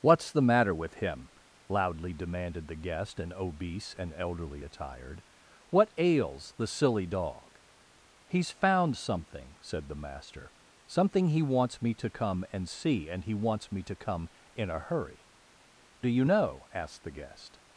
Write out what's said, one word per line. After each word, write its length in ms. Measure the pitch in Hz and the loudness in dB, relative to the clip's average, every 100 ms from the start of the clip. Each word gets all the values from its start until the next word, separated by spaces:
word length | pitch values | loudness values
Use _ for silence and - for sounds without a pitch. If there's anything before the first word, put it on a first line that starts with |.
"What's 300 | 135 165 - | 8 8 6
the 100 | 151 | 4
matter 320 | 123 120 104 | 6 6 6
with 220 | 80 82 | 2 -4
him?" 360 | - 98 67 64 - - _ - | -4 -4 -4 -12 -20 -20 _ -2
loudly 420 | 98 92 82 87 | 0 0 -2 -8
demanded 560 | 80 87 90 87 82 78 | -6 -6 -4 -4 -6 -10
the 80 | |
guest 440 | 78 85 82 101 - | -10 -6 -6 -6 -8
an 120 | 82 | -8
obese 640 | 90 95 76 90 92 - | -6 -8 -6 -8 -8 -10
and 220 | - 87 | -10 -10
elderly 480 | 80 90 85 80 71 | -6 -6 -6 -8 -10
attired. 600 | 78 - 71 64 64 82 - _ - - - | -14 -12 -12 -12 -14 -16 -18 _ -20 -20 2
"What 220 | 180 220 - | 4 4 2
ails 560 | 175 156 85 67 - - | 4 4 2 -6 -16 -6
the 120 | 110 | -6
silly 400 | - 143 107 90 | 2 4 4 0
dog?" 500 | 95 80 - - - _ _ _ - _ _ _ | -2 -2 -6 -20 -20 _ _ _ -20 _ _ _
"He's 240 | 180 170 | -2 -2
found 440 | - 190 185 170 120 | 0 4 4 4 0
something," 600 | - 92 80 71 65 76 | -2 -4 -4 -16 -16 -20
said 280 | - 82 71 | -8 -6 -6
the 80 | 73 | -10
Master. 560 | 71 69 - - - _ _ _ _ | -8 -12 -14 -18 -18 _ _ _ _
"Something 440 | - 196 196 180 | 2 4 4 4
he 120 | 156 | 4
wants 400 | 147 127 127 - | 4 4 2 0
me 140 | 117 110 | -2 -2
to 140 | 117 | -4
come 340 | - 110 92 90 | -2 0 0 -4
and 160 | 98 90 | -6 -6
see 420 | - 165 117 76 | -4 0 0 -2
and 140 | 92 | -6
he 100 | 90 | -4
wants 380 | 107 110 107 - | -2 0 -2 -4
me 100 | 95 | -8
to 140 | - 101 | -6 -8
come 320 | - 90 85 - - | -4 -4 -6 -12 -14
in 160 | - 101 | -6 -4
a 80 | 80 | -4
hurry." 480 | - 165 101 - - _ _ _ _ - _ _ | -4 -4 -4 -12 -20 _ _ _ _ -20 _ _
"Do 80 | 123 | 0
you 160 | 120 | 4
know?" 460 | 135 208 120 - - | 4 4 2 -4 -10
asked 300 | 92 80 - | -8 -8 -10
the 160 | 82 71 | -14 -12
guest. 400 | 67 - - - _ | -16 -16 -20 -20 _